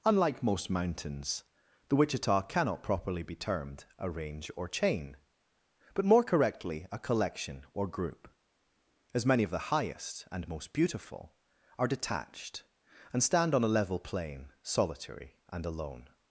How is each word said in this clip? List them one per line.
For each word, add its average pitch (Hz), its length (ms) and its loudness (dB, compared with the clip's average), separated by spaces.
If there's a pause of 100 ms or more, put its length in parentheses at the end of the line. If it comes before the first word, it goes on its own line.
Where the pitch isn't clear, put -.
Unlike 185 380 4
most 101 260 2
mountains, 80 760 -2 (460)
the 139 60 4
Wichita 127 520 4
cannot 131 340 0
properly 92 400 -2
be 80 140 -8
termed 71 500 -6 (140)
a 92 100 -4
range 78 460 -8
or 90 120 -6
chain, 85 480 -2 (760)
but 196 120 0
more 226 180 8
correctly 101 680 0
a 110 60 -6
collection 87 800 -2
or 101 100 0
group, 90 420 -6 (880)
as 120 140 2
many 127 160 6
of 85 80 0
the 85 180 -4
highest - 640 -4
and 85 180 -6
most 80 240 -8
beautiful - 600 -2 (420)
are 123 100 0
detached, - 760 -6 (500)
and 123 80 2
stand 165 320 4
on 123 100 4
a 110 120 4
level 95 240 2
plain 71 500 -8 (140)
"solitary - 760 -4 (120)
and 85 160 -4
alone." 73 420 -6 (220)